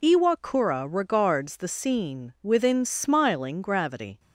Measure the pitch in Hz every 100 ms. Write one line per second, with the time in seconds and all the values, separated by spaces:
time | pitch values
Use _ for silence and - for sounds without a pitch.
0 | 302 349 349 330 - 269 214 131 139 180
1 | 190 220 196 147 143 - 175 - 269 247
2 | 165 135 123 - 202 226 247 254 247 -
3 | - 302 285 156 131 160 190 196 156 127
4 | 101 104 _